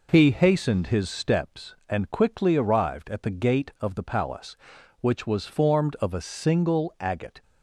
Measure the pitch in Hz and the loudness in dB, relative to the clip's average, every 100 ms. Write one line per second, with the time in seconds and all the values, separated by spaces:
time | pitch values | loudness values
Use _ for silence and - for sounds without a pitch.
0 | - 165 147 120 180 190 - 95 85 110 | 6 6 6 6 2 4 0 0 2 0
1 | 95 - - 101 92 - - - - 104 | -2 -6 0 0 -2 -16 -20 -20 -6 -6
2 | 98 - 226 - 190 156 104 110 80 69 | -4 0 0 2 2 2 2 2 0 -6
3 | - 104 113 90 120 131 139 _ 107 98 | -10 -6 -6 -2 0 0 -2 _ -6 -6
4 | - 113 73 - - - - - - _ | -4 -4 -4 -8 -16 -20 -20 -20 -20 _
5 | 123 120 - 104 - - 151 151 151 - | -2 -2 -2 -4 -4 0 2 2 -2 -2
6 | 101 90 - - 160 170 170 165 160 _ | -4 -4 -8 -4 0 2 2 0 -2 _
7 | 92 90 - - _ _ | -6 -6 -10 -18 _ _